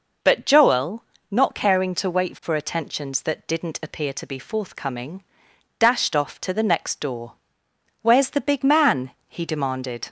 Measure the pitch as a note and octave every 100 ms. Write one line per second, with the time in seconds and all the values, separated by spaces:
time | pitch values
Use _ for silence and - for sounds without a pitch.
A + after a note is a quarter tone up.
0 | _ _ F#3+ - - D4 A3+ B2+ D3 A3
1 | _ _ _ G3 - - G#3 F#3 F#3 F3
2 | F#3+ F3 F#3 - - D3+ - E3+ C#3 -
3 | C#3+ C3+ - - - D#3+ E3+ - D3+ -
4 | D3 C3+ C3+ C3+ - A3 G3 - C#3+ B2
5 | B2+ F#3 _ _ _ _ _ _ A#3 B3
6 | - D3+ D3 - - F#3 A3 E3+ - -
7 | C#3+ A#2+ A#2 _ _ _ _ _ _ _
8 | A3+ B3 C4+ C#4+ C4 C#4+ C4+ D#4 C#4+ D3
9 | C3 _ _ - E3+ D3+ C3+ C3 B2+ A#2+
10 | -